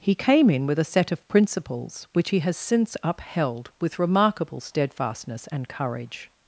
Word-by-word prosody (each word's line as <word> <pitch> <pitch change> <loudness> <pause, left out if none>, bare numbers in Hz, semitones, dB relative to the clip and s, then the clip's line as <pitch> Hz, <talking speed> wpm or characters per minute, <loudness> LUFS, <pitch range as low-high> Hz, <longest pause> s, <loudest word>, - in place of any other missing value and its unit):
He 200 0 +3
came 270 - +6
in 135 -6 +1
with 145 +2 0
a - - +4
set 175 +3 +1
of 175 - -5
principles 190 -12 0
which 170 +2 +1
he 195 - +3
has 175 -1 -1
since 230 -2 0
upheld 150 -7 -3
with 165 0 -3
remarkable 180 -2 +2
steadfastness 120 -5 -5
and 135 -5 -6
courage. 120 -4 -7
165 Hz, 165 wpm, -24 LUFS, 135-195 Hz, -, came